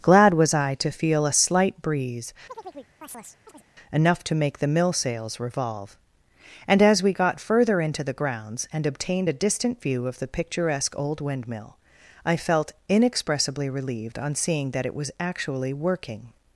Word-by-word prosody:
Glad 200 +3 +9
was 160 -3 +4
I 140 -3 +1
to 155 +4 -1
feel 150 0 0
a 145 - -3
slight 185 +3 +4
breeze, 125 -6 -4 1.6
enough 170 +4 +3
to 160 - -2
make 145 -3 -1
the 145 - -1
mill 170 +5 +2
sails 115 -7 -3
revolve; 120 -4 -7 0.7
and 195 +1 +6
as 210 -2 +7
we 200 - +4
got 180 0 0
further 220 -3 +3
into 155 -2 -3
the 135 -2 -5
grounds, 120 -5 -5
and 155 -1 -3
obtained 185 +5 -2
a 160 - +2
distant 210 - -1
view 130 -3 -3
of 125 0 -7
the 130 - -6
picturesque 165 -2 -2
old 145 +3 -4
windmill, 125 -7 -8 0.5
I 170 +1 +2
felt 160 -2 -1
inexpressibly 150 - +1
relieved 130 -4 -7
on 145 0 -5
seeing 145 -3 -1
that 130 0 -3
it - - -6
was 145 -1 -6
actually 140 -7 -4
working. 135 - -5
150 Hz, 160 wpm, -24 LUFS, 130-175 Hz, 1.6 s, Glad